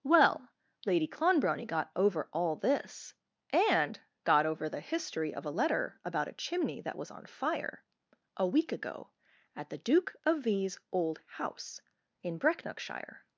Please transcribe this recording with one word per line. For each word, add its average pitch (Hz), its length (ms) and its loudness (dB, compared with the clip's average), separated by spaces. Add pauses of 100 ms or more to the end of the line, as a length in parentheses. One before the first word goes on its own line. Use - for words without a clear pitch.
Well, 277 460 4 (360)
Lady 170 220 2
Clonbrony 226 600 2
got - 280 -2
over 185 380 2
all 165 220 0
this, - 580 -2 (380)
and 269 480 2 (240)
got 151 220 6
over 156 220 -2
the 147 120 -4
history 160 540 -4
of - 120 -8
a 151 60 -2
letter 165 560 -2
about 165 220 -2
a - 60 -10
chimney 277 480 -4
that - 160 -6
was - 140 -8
on - 140 -14
fire, - 580 -6 (540)
a 190 100 2
week 285 240 2
ago, - 380 -6 (460)
at 156 140 -8
the 151 80 -8
Duke 320 380 2 (100)
of 311 200 2
V's 196 340 0 (140)
old 160 260 0 (120)
house, - 500 -8 (420)
in 165 160 -4
Brecknockshire. - 840 -2 (160)